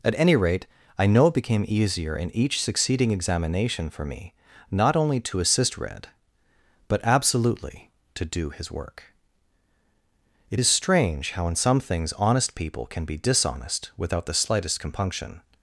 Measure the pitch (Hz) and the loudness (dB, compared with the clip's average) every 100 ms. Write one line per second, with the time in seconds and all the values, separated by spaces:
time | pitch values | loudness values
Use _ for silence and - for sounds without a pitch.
0 | 120 110 170 147 87 92 - _ _ - | 0 2 4 6 4 0 -4 _ _ 0
1 | 101 110 160 160 117 107 - 107 104 90 | 6 8 6 4 0 -2 0 2 2 0
2 | 78 - 87 - 139 - - - - 127 | -4 -4 -4 0 0 0 -2 -2 0 2
3 | 117 98 87 87 80 90 117 - 80 - | 2 0 0 0 0 0 -2 -2 -6 -6
4 | 73 64 85 _ _ - _ 98 120 160 | -10 -10 -14 _ _ -20 _ 2 2 4
5 | 151 131 - 92 87 - 127 - 50 - | 2 0 -2 -2 0 2 0 -2 -10 -10
6 | - _ _ _ _ _ _ _ _ 104 | -18 _ _ _ _ _ _ _ _ 0
7 | 117 131 - 123 120 - - - - _ | 4 4 4 2 0 0 -8 -14 -20 _
8 | _ - 82 87 76 - - 73 - - | _ -10 -6 -4 -6 -8 -10 -10 -12 -16
9 | - _ _ _ _ _ _ _ _ _ | -20 _ _ _ _ _ _ _ _ _
10 | _ _ _ _ _ 110 123 - - 185 | _ _ _ _ _ 0 2 0 2 2
11 | 101 73 - - 85 85 - 135 - 87 | 2 -2 -6 -2 -2 0 2 2 0 -2
12 | 80 - 104 127 - - 80 - 60 - | -2 0 2 2 0 -4 -8 -6 -8 -6
13 | 76 78 123 131 - 67 - - - - | -6 -2 0 2 0 -4 -8 -8 -10 -6
14 | 90 90 - - - 110 - - 78 - | -2 -2 -2 -4 0 -2 -2 -6 -6 -4
15 | 98 - 64 - _ _ | -4 -4 -12 -14 _ _